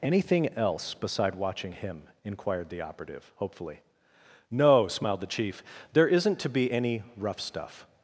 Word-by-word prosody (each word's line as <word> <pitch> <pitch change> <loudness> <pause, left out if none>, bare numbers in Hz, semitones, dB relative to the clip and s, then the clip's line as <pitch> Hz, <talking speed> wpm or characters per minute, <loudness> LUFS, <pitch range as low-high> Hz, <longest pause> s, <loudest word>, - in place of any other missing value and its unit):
"Anything 180 -5 +3
else - - -1
beside 95 -1 -1
watching 95 -1 -5
him?" 85 -4 -10 0.2
inquired 95 -4 -5
the 85 0 -8
operative, 80 - -12
hopefully. - - -9 0.7
"No," 140 +3 +7
smiled 100 -3 -2
the 100 - -7
chief, 100 0 -4 0.3
"there 160 +1 +8
isn't 180 +2 +3
to 155 - -2
be 125 -2 +1
any 120 -2 -1
rough 100 -2 -5
stuff. - - -8
105 Hz, 150 wpm, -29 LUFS, 95-145 Hz, 0.7 s, there